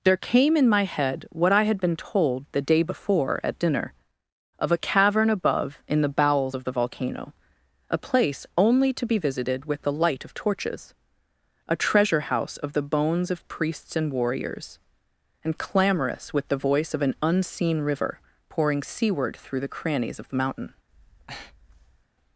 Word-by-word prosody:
There 185 0 +6
came 265 - +4
in 270 -4 +6
my 205 -3 +4
head 140 -7 -2
what 175 +3 +2
I 210 +2 +6
had 215 -2 0
been 175 -2 +1
told 145 - -1
the 140 - 0
day 160 +3 +4
before 185 -4 -1
at - - -3
dinner, 160 - -1 0.6
of - - -1
a 170 - +4
cavern 205 +5 +4
above 190 -8 0
in 150 +1 +2
the 145 - +2
bowels 140 -2 +2
of 130 -1 -6
the 130 - -2
volcano, 125 +1 -4 0.6
a - - +1
place 245 - 0
only 255 +7 +5
to 250 -1 -4
be 230 -2 +1
visited 130 -5 -2
with 150 -1 -4
the 145 - 0
light 160 -3 0
of - - -17
torches, 205 -2 -4 0.7
a - - 0
treasure 205 -7 +4
house - - -3
of 145 0 -7
the 150 - +1
bones 155 +5 0
of 175 - -6
priests 160 0 -5
and 155 -2 0
warriors, 125 -1 -4 0.7
and 160 0 -2
clamorous 190 -12 0
with 145 -1 -1
the 140 - +1
voice 140 +4 0
of 155 - -2
an 135 -2 +1
unseen 170 -1 0
river 145 -1 -2 0.3
pouring 150 -3 0
seaward 200 - -2
through 135 -1 -6
the 140 - -6
crannies 140 -8 -3
of - - -12
the 135 - -8
mountain. 130 +1 -3
155 Hz, 170 wpm, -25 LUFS, 140-190 Hz, 0.7 s, There